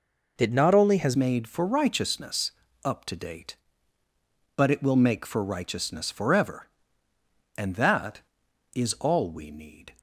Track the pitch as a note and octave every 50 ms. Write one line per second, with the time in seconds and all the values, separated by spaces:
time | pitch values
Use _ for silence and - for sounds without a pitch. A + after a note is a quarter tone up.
0 | _ _ _ _ _ _ _ - B2 A2 A#2+ C3 D3 F3 F#3+ G3+ G#3 G#3 G3+ F3+
1 | D3+ C#3 B2 C#3 C3 B2+ B2+ A#2+ A2+ - - - F3 F#3+ A#3+ D4 D4+ A#3 - -
2 | G#2 - - - C#3 - - - - - _ _ _ _ _ _ _ C3+ A#2+ -
3 | - - - E2 - E2 E2+ E2 - - - _ _ _ _ _ _ _ _ _
4 | _ _ _ _ _ _ _ _ _ _ _ - C#3 C3 C#3+ - C#3 C3+ C3 C3
5 | B2 B2 A2+ - - - - A2+ G2+ F#2+ G2 F2+ F2+ - - F2 - - - D#2+
6 | - - - - G2+ B2 F3 G#3 E3 - D2+ - - _ _ _ _ _ _ _
7 | _ _ _ _ _ _ _ _ _ _ _ - G#2 G2 F2+ F#2+ C3 F3+ F#3 C3
8 | - G#2 - - _ _ _ _ _ _ _ _ _ _ - B2+ B2 A2+ - -
9 | - D3 E3+ E3 A2 E2+ D#2+ - D2+ D2+ D2+ D#2 D#2 D2+ D2 - - - - -